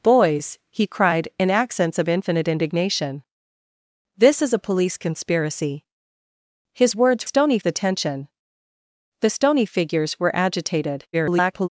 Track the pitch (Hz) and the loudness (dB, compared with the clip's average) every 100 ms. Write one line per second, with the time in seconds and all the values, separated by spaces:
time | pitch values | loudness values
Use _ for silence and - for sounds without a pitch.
0 | 220 254 180 147 - - _ - 208 - | 6 4 4 0 -6 -16 _ -2 -2 2
1 | 185 165 160 - 185 202 247 - 170 170 | 2 2 -4 -2 0 0 -2 -2 -2 0
2 | 165 175 190 165 160 160 156 170 190 - | -2 -2 0 -2 -2 -2 -2 -2 -2 -4
3 | 143 139 _ _ _ _ _ _ _ _ | -6 -8 _ _ _ _ _ _ _ _
4 | _ - 240 294 277 233 - 185 185 - | _ 4 4 4 0 0 0 0 0 -2
5 | 170 160 - 170 156 - 151 143 _ _ | -6 -6 -4 -2 -2 -4 -6 -6 _ _
6 | _ _ _ _ _ _ _ - 247 208 | _ _ _ _ _ _ _ 0 2 4
7 | 254 247 - 269 294 226 175 - 190 185 | 2 2 -2 0 2 2 0 -2 -4 -2
8 | 156 139 143 _ _ _ _ _ _ _ | -4 -6 -12 _ _ _ _ _ _ _
9 | _ _ 220 - 277 294 214 - 165 160 | _ _ -2 2 2 2 0 -2 -2 -2
10 | 156 - 175 - 185 180 - 165 151 143 | -2 -2 -2 0 -2 -2 -4 -4 -4 -8
11 | - 165 165 175 180 - 180 | -6 -4 0 0 0 -2 -6